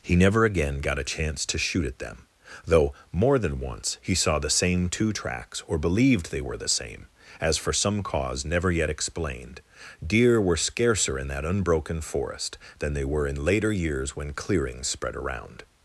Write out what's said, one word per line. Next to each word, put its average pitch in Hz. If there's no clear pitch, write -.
He -
never 101
again 73
got 71
a 69
chance 73
to -
shoot 85
at 60
them, -
though 80
more 123
than 78
once 58
he 95
saw 78
the 73
same 90
two 110
tracks, -
or 82
believed 92
they 69
were 60
the -
same, 53
as 78
for -
some 101
cause 67
never 87
yet 80
explained, 67
Deer 113
were 87
scarcer 110
in 67
that 69
unbroken 85
forest -
than 73
they 69
were 71
in 71
later 107
years 76
when 73
clearings 65
spread 58
around. 64